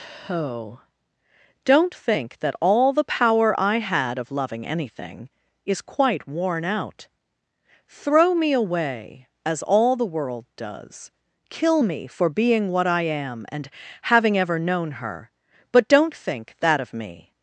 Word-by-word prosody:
Oh, 120 - -6 0.9
don't 305 +7 +5
think 155 - -3
that - - -3
all 230 +10 +4
the 300 - +2
power 225 -5 +3
I 205 +4 +2
had 130 - -2
of 125 0 -7
loving 130 -5 -5
anything 120 - -8 0.4
is 195 -1 -2
quite 265 - -1
worn 165 +2 -3
out! 210 +3 -5 0.8
Throw 320 +4 +3
me 320 -3 +1
away, 160 - -3 0.2
as 160 -2 -2
all 225 +6 +3
the 245 -1 -1
world 140 - -6
does. - - -13 0.4
Kill 320 -2 +2
me 165 - -2
for 165 +7 -1
being 215 +2 +1
what 180 0 +1
I 175 -1 +2
am, 140 -8 -5
and 145 -1 -9 0.3
having 225 -4 +4
ever 175 -2 0
known 170 -2 -2
her; 115 0 -9 0.4
but 245 -3 +6
don't 295 +3 +6
think 115 -6 -8
that 160 -3 +4
of 125 -5 -8
me! 95 -8 -12
175 Hz, 145 wpm, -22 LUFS, -, 0.9 s, but